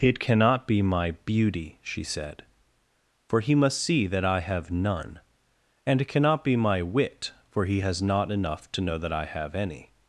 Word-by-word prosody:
"It 125 -1 +5
cannot 125 +2 +4
be 105 -3 +3
my 90 -3 +1
beauty," 90 -2 -1
she - - -6
said; 75 0 -7 0.9
"for 115 - +3
he 115 +7 +2
must 140 -2 +4
see 145 - +2
that 95 0 -1
I 95 0 +2
have 90 -1 -5
none; 90 -2 -3 0.7
and 135 0 +3
it 140 - -2
cannot 150 +1 +3
be 130 -3 +3
my 105 -6 +2
wit, 85 +1 -2 0.2
for 105 - 0
he 100 +1 0
has 95 -1 -2
not 100 +1 +1
enough 95 -7 -4
to - - -3
know 85 -3 -1
that 85 +1 -5
I 75 -1 -2
have 75 -1 -7
any." 95 -4 -6
100 Hz, 190 wpm, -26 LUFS, 85-115 Hz, 0.9 s, It